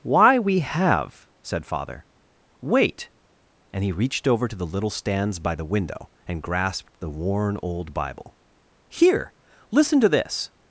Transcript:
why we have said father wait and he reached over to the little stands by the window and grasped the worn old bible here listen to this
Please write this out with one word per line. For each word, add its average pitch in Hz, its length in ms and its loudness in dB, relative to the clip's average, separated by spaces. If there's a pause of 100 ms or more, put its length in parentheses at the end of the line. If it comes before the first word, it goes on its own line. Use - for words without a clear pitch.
why 202 380 6
we 196 200 2
have 139 680 0 (140)
said 85 240 -6
father 69 400 -8 (560)
wait 214 480 0 (640)
and 98 100 -2
he 98 80 0
reached 110 360 -2
over 120 200 2
to 110 80 -8
the 90 100 -4
little 95 240 -4
stands 98 500 -2
by 82 160 -2
the 78 100 -8
window 90 440 -4 (180)
and 82 160 -6
grasped 92 560 -4
the 85 100 -6
worn 98 520 -2
old 87 320 -6
bible 69 420 -8 (520)
here - 460 2 (380)
listen 294 300 4
to 214 80 6
this - 420 0 (180)